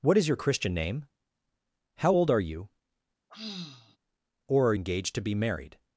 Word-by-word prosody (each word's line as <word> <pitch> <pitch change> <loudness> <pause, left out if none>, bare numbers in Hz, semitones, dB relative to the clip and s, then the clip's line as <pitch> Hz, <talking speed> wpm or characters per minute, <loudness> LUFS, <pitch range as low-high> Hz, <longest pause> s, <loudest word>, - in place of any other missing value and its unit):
What 170 +8 +6
is 205 -7 +5
your 145 -5 +2
Christian 125 -9 0
name? 85 - -4 0.9
How 175 - +4
old 175 -3 +5
are 115 - +5
you? 85 +2 -7 1.8
Or 135 -1 +4
are 110 - +4
engaged 95 -2 -2
to - - -2
be 105 -2 -3
married? 105 -4 -3
110 Hz, 150 wpm, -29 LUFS, 95-145 Hz, 1.8 s, What